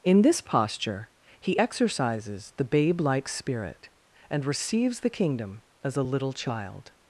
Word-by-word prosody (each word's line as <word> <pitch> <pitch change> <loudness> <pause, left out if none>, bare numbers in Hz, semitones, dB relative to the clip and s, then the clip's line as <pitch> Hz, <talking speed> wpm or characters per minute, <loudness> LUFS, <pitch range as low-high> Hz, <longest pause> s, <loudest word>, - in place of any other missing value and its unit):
In 190 +3 +8
this 325 +6 +6
posture - - -1 0.3
he 185 +1 0
exercises 120 - 0
the 140 - -1
babe 150 +7 +3
like 135 -3 +1
spirit, 120 -5 -5 0.4
and 145 -1 -1
receives 230 - 0
the 245 - +1
Kingdom 115 - -3 0.2
as 140 0 -4
a 140 - +3
little 135 0 -1
child. 110 -8 -7
140 Hz, 145 wpm, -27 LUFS, 120-185 Hz, 0.4 s, In